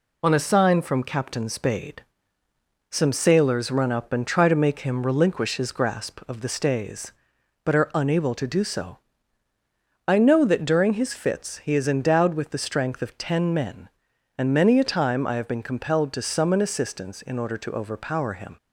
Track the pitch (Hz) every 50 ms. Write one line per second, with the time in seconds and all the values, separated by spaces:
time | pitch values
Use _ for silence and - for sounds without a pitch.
0 | _ _ _ _ - 165 156 147 - - - 196 190 185 180 170 160 - 143 131
1 | 123 - - 143 131 - - 123 113 113 - - - 135 113 95 - - - -
2 | _ _ _ _ _ _ _ _ _ _ _ _ _ _ _ _ _ _ - -
3 | 165 143 123 - - 175 165 165 151 131 123 120 120 - 127 135 135 123 120 120
4 | - - 131 123 120 - - 180 170 165 165 151 151 147 143 - - 139 127 127
5 | 127 131 131 143 165 190 185 - 113 - - - 127 120 - - 131 113 104 113
6 | - - _ - - - 123 113 117 120 - - - 147 131 113 104 98 101 -
7 | - - _ _ _ _ _ _ _ _ _ _ _ 160 147 151 156 - - 160
8 | 139 139 151 175 156 131 120 - 139 123 139 180 208 - - - 85 90 - _
9 | _ _ _ _ _ _ _ _ _ _ _ _ _ _ _ _ _ _ _ _
10 | _ - 185 208 226 262 311 320 302 208 175 - 156 143 160 170 185 214 214 202
11 | 254 - - - - - - - - - - - - 147 147 143 127 143 139 135
12 | 127 160 160 165 175 180 160 156 147 - - 143 - - - 147 131 131 127 -
13 | 123 - _ _ - - 170 170 175 170 170 160 131 92 - 87 90 - _ _
14 | _ _ _ _ _ _ _ - 131 131 135 147 175 214 247 262 269 269 - 185
15 | 147 127 123 131 139 - 120 120 113 - 123 117 113 - 127 120 - 151 160 160
16 | 151 139 - 135 - - - - 160 170 185 196 208 202 - - 127 - - -
17 | 98 92 98 - - - 131 123 117 113 113 110 - - - 113 107 98 110 -
18 | - - 156 160 143 113 101 92 - - - _ _ _